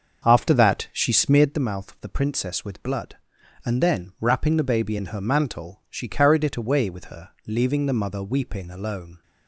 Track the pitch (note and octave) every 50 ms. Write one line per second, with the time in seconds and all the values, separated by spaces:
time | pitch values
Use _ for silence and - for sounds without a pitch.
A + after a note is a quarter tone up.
0 | _ _ _ _ - A#2 A#2+ A#2 - - D3 A#2+ A2+ G2+ - - - - _ -
1 | - - A2+ - - - C#3+ C#3+ D3 D3 _ D3+ C3+ A2 G2+ G2 G#2 - - _
2 | - G2+ _ - C#3+ D3 C3+ - - F#2 - - - G#2 F#2+ - _ B2+ C3+ A#2+
3 | - _ - _ _ _ _ _ _ _ _ - - A#2+ A#2+ B2+ D#3+ F3+ D#3 F#2+
4 | F2 F#2+ _ _ A2+ A#2 B2+ - - D3+ D#3+ D#3+ C#3+ B2+ A#2+ A2+ A2 G#2+ G#2+ G2
5 | G2 F2+ - G2+ F#2+ A2+ C3+ D3+ D3+ A#2+ - F2 E2 F2 F#2 _ _ _ - -
6 | A#2+ G#2 - - C#3+ C#3+ D#3 D#3 D3+ C#3+ - B2 A2 A2+ C#3 D3 A#2 F#2+ F2 F#2
7 | - - F#2+ F2 F2+ - _ _ _ A2 G#2+ A#2 B2 B2+ C#3 D3 C#3+ C#3 C3 A2+
8 | G#2 G2 F#2 G2+ F#2+ G2 A#2+ C#3 B2 - - G2+ F2+ F2 F2+ F#2 G2+ G#2+ G#2 F#2+
9 | F2 E2+ E2+ E2 _ _ _ _ _